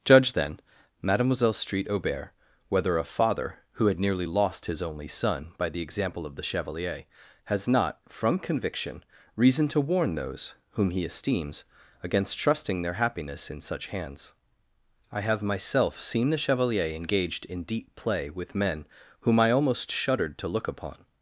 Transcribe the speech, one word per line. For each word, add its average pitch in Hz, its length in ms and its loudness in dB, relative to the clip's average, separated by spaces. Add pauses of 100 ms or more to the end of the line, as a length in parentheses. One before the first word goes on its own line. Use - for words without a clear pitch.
Judge 131 300 8
then, 73 260 -4 (420)
Mademoiselle 113 520 2
Street 98 360 -4
Aubert, 80 420 -4 (380)
whether 90 280 0
a 82 60 0
father, 107 520 -2 (180)
who 110 120 0
had 95 140 2
nearly 92 280 0
lost 92 400 0
his 82 160 -4
only 76 260 -6
son 82 500 -2
by 87 120 -2
the 85 120 -6
example 87 440 -4
of 73 100 -10
the - 80 -10
Chevalier, 80 600 -4 (420)
has 104 220 -2
not, 120 400 0
from 139 320 -2
conviction, - 640 -4 (320)
reason 131 320 6
to 147 140 2
warn 143 340 0
those, 67 380 -6 (180)
whom 98 200 2
he 90 120 0
esteems, 80 600 -2 (400)
against 98 340 0
trusting 98 460 0
their 87 100 -2
happiness 85 560 -4
in 76 100 -8
such - 280 -6
hands. 73 460 -8 (800)
I 107 100 -4
have 107 200 0
myself 101 580 0
seen 120 300 0
the 156 80 2
Chevalier 117 580 0
engaged 85 500 -2
in 90 180 -6
deep - 320 -6
play 87 340 -2
with 90 260 -8
men, 90 300 0 (360)
whom 113 180 6
I 113 120 6
almost 131 400 2
shuddered 98 480 0
to - 80 -4
look 98 200 -2
upon. - 400 -10 (140)